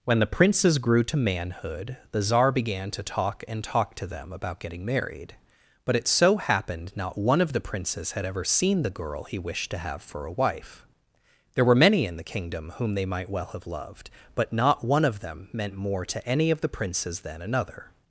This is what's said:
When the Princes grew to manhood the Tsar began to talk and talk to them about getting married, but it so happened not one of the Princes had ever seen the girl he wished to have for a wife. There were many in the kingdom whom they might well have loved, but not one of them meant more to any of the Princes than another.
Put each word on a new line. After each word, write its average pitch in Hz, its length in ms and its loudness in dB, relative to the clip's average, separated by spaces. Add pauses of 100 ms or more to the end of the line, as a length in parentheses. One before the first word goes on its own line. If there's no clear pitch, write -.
When 117 140 4
the 107 100 4
Princes 180 520 4
grew 117 240 4
to 156 140 -2
manhood 90 800 -4 (140)
the 107 120 -2
Tsar 120 280 4
began 107 380 -2
to - 140 -8
talk 101 440 -4
and 110 160 -6
talk - 320 0
to 98 120 -6
them 85 260 -10
about 87 260 -8
getting 85 240 -8
married, 107 520 -4 (500)
but 123 100 2
it 117 120 0
so 190 300 6
happened 90 580 -2
not 92 240 -4
one 123 200 4
of 165 140 2
the - 80 2
Princes - 520 -6
had 98 120 -4
ever 92 180 -4
seen 190 380 2
the 113 80 2
girl 76 360 -6
he - 120 -6
wished 85 320 -6
to 98 80 -4
have 78 240 -6
for 73 240 -8
a 80 60 -8
wife. 101 560 -4 (680)
There 127 120 4
were 123 100 10
many 156 320 6
in 85 100 -8
the 85 60 -10
kingdom 85 540 -6
whom 107 180 0
they 98 100 0
might 92 240 -4
well 92 240 -4
have 92 140 -10
loved, - 420 -10 (240)
but - 180 0
not 123 320 2
one 139 220 4
of 110 140 0
them 85 340 -12
meant 104 220 -4
more 98 280 -2
to - 240 -6
any 147 220 2
of 156 120 0
the 156 80 -2
Princes 90 500 -4
than 80 240 -10
another. 117 480 -4 (200)